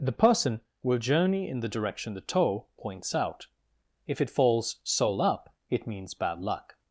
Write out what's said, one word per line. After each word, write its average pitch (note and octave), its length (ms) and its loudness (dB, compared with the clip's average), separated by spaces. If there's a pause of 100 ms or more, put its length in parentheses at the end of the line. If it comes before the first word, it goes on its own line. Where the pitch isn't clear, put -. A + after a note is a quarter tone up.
The B2 200 2
person C#3+ 380 4 (200)
will B2+ 160 2
journey F3+ 500 2
in B2+ 120 -4
the A2+ 100 -2
direction G#2 460 -4
the F#2 60 -8
toe A#2 440 0 (140)
points F#2+ 340 -8
out. A2 340 -4 (600)
If C#3+ 140 -4
it C3 100 0
falls A#2 540 2
sole G#2+ 360 0
up, D#3+ 320 -2 (180)
it B2 160 -2
means G2 260 -10
bad E2+ 260 -4
luck. G2 380 -6 (140)